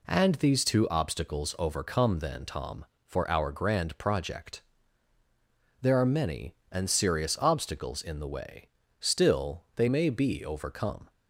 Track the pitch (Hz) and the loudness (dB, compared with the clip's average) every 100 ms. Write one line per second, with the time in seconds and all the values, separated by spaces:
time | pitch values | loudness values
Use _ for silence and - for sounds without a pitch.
0 | - 175 190 151 147 135 - 110 107 82 | 0 4 4 4 4 4 4 4 4 2
1 | 78 - 73 73 73 - 82 71 67 - | 0 -4 -4 -4 -4 -2 -2 -2 -2 2
2 | 120 87 76 64 67 - 67 - - _ | 2 2 -2 -8 -8 -8 -8 -10 -14 _
3 | _ 90 - 82 73 76 95 104 82 - | _ -2 0 0 0 -2 0 0 -2 -2
4 | 101 101 - - - - _ _ _ _ | -2 -2 -2 -10 -12 -20 _ _ _ _
5 | _ _ _ _ _ _ _ _ 127 131 | _ _ _ _ _ _ _ _ 2 4
6 | 127 147 110 64 55 _ _ 92 95 - | 4 2 0 -4 -8 _ _ -4 0 2
7 | 98 80 78 - 147 160 - - 64 - | 2 2 -2 0 2 2 -2 -6 -6 -8
8 | 87 76 73 69 - - - _ _ _ | -8 -8 -6 -6 -8 -16 -20 _ _ _
9 | - - 180 69 71 90 _ - 117 139 | -4 4 4 4 -2 -8 _ 0 2 4
10 | 170 113 139 82 - 76 76 - 107 - | 0 2 0 0 -6 -6 -8 -4 -4 -4
11 | - _ | -16 _